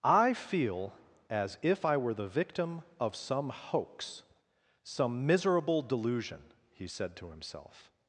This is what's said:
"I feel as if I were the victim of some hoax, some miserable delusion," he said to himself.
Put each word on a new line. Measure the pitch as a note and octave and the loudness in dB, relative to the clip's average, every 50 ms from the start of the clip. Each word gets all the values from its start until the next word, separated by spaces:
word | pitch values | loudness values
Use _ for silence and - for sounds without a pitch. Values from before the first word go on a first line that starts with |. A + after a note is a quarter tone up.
| - | 6
"I | B2 E3 G#3 A3+ B3+ A#3+ | 6 6 8 6 4 2
feel | - - - - F3 C3+ G#2+ F2+ F2+ F#2+ G2 - - - - - _ _ _ | 0 -4 -2 0 2 2 2 0 -2 -6 -8 -10 -16 -20 -20 -20 _ _ _
as | A2+ G#2+ G2 G2 - - | -2 0 0 -2 -4 -2
if | - D#3+ G3 F#3+ - | 0 0 2 2 2
I | D#3+ D3 | 2 2
were | C#3+ B2 A#2+ A2+ | 2 2 0 -2
the | G#2 G#2 | -2 -4
victim | F#2+ F2+ C#3+ F3+ F3 - - E3+ E3+ E3+ E3 - - - - | -2 0 -2 -2 0 -2 -4 -4 -4 -6 -10 -12 -16 -6 -4
of | A#2+ A2 - | -4 -4 -4
some | - - - C3 C3+ C#3+ C3 | -6 -4 -2 -2 -2 -2 -4
hoax, | A2 - - - - D3+ F2+ - - - - - - - - _ _ _ _ _ _ _ _ _ _ _ | -8 -10 -6 -2 -2 -2 -2 -2 -10 -14 -12 -12 -12 -16 -20 _ _ _ _ _ _ _ _ _ _ _
some | _ - - - C#3 A#2+ A#2+ B2 C3+ | _ -12 -2 0 0 0 0 0 4
miserable | D3 E3+ F#3 E3+ G3 F3+ F3 D3+ E3 E3 D#3 | 4 4 4 4 4 2 2 2 2 0 0
delusion," | C3+ A2+ C3+ A#2 A2 A#2+ A#2+ A#2+ G#2+ - E2+ D2 D2 - - _ _ _ | 2 0 -2 0 2 0 0 0 -2 -6 -10 -14 -16 -20 -20 _ _ _
he | _ - F#2+ F2+ | _ -12 -10 -10
said | - - G2+ F2 F2 | -6 -6 -6 -6 -6
to | - F#2 E2+ | -10 -14 -14
himself. | D#2+ D#2 D2+ - - D2+ D2 - - - - - _ _ _ | -14 -14 -14 -12 -12 -14 -14 -16 -20 -20 -20 -20 _ _ _